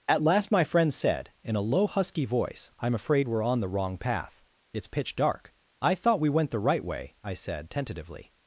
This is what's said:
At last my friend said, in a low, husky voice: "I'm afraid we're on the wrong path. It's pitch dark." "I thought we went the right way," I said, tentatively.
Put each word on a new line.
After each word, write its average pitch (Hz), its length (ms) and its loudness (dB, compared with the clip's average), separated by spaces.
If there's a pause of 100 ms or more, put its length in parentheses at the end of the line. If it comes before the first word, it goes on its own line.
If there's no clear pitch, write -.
At 151 160 2
last 185 280 4
my 185 120 4
friend 160 320 4
said, 76 380 0 (120)
in 110 120 -2
a 104 120 0
low, 170 180 4
husky 175 380 -2
voice: 113 560 -2
"I'm 120 140 0
afraid 139 340 2
we're 110 160 0
on 123 160 0
the 98 80 -2
wrong 95 300 -2
path. - 480 -6 (260)
It's - 160 -6
pitch - 260 -6
dark." - 400 -2 (280)
"I 156 120 2
thought 202 280 0
we 151 80 2
went 151 220 2
the 107 140 -2
right 151 200 0
way," 65 380 -6
I 101 100 -4
said, 80 340 -6
tentatively. 85 640 -8 (160)